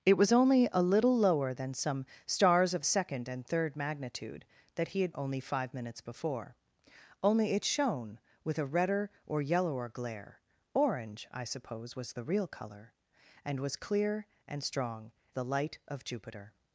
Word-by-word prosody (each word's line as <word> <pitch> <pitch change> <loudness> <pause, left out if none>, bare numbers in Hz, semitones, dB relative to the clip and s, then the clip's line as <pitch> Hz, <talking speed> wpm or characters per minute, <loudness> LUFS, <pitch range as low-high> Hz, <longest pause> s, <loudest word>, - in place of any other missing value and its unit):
It 195 +1 +8
was 200 +3 +6
only 255 +1 +8
a 180 - +5
little 215 +8 +5
lower 165 - +4
than 130 +1 -6
some 135 0 -2 0.2
stars 180 -1 +6
of 180 - -1
second 140 -10 +1
and 125 -1 -7
third 165 -2 -1
magnitude 145 -6 -6 0.3
that 165 - -1
he 195 -1 -1
had 180 -3 -1
only 135 -1 -3
five 130 -1 -3
minutes 120 -3 -8
before, 120 - -6 0.7
only 215 +1 +4
it 200 - 0
shone 125 - 0 0.2
with 155 0 -3
a 150 - 0
redder 190 +7 +1 0.2
or 150 -1 -1
yellower 150 -5 0
glare, 115 -3 -9 0.3
orange 110 0 0
I 125 0 -7
suppose 120 -1 -8
was 125 -2 -8
the 120 - -8
real 195 - 0
color, 105 -2 -14 0.5
and 140 -2 -3
was 140 0 -2
clear 210 0 -1 0.2
and 145 -1 -7
strong 115 -4 -4 0.2
the 130 -1 -3
light 140 +4 -2
of 140 -3 -8
Jupiter. 115 -3 -10
140 Hz, 165 wpm, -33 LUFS, 125-185 Hz, 0.7 s, It